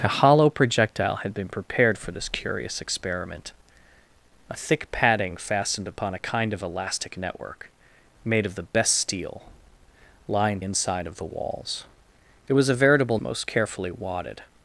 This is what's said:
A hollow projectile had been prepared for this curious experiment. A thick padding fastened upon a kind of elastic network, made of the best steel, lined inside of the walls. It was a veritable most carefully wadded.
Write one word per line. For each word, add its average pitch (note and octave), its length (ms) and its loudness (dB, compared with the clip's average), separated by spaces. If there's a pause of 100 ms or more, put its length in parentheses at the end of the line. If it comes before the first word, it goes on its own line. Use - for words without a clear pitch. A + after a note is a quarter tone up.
A A2 40 2
hollow D3 420 8
projectile A2+ 720 2
had G2+ 120 -4
been G2 140 -4
prepared G#2+ 500 2
for - 140 -10
this F2+ 160 -8
curious - 540 -6
experiment. F2+ 680 -8 (1000)
A - 80 -8
thick - 340 -2
padding G#2 460 2
fastened G2+ 500 -4
upon G2+ 280 -6
a F2+ 40 -10
kind A2+ 340 -2
of F#2+ 100 -6
elastic F#2 540 -6
network, - 520 -10 (560)
made A2 220 2
of F#2 80 -6
the F#2+ 80 -8
best - 360 2
steel, - 440 -6 (840)
lined G#2 360 0
inside F#2 420 -2
of E2+ 120 -12
the E2+ 60 -8
walls. - 600 -8 (640)
It C#3 60 2
was C3+ 140 6
a C3+ 60 4
veritable B2+ 460 6
most - 260 -6
carefully G2 500 -2
wadded. F2+ 460 -6 (220)